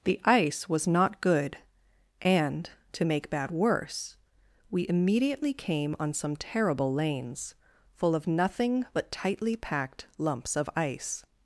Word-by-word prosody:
"The 185 - +1
ice 220 -12 +5
was 160 -2 0
not 185 +3 +4
good; 145 -7 +2 0.6
and, 175 -3 +2 0.2
to 170 - 0
make 150 -2 0
bad 145 -1 -3
worse, 195 +8 0 0.5
we 180 -1 0
immediately 255 - +2
came 150 - -2
on 150 -1 -2
some 150 0 -2
terrible 145 - 0
lanes, 140 -4 -3 0.4
full 170 -2 +2
of 155 - -3
nothing 240 +9 +1
but - - -2
tightly 205 +4 -1
packed 140 -10 -5
lumps 150 -5 -2
of 150 - -1
ice. 155 -6 -2
165 Hz, 135 wpm, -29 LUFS, 150-195 Hz, 0.6 s, ice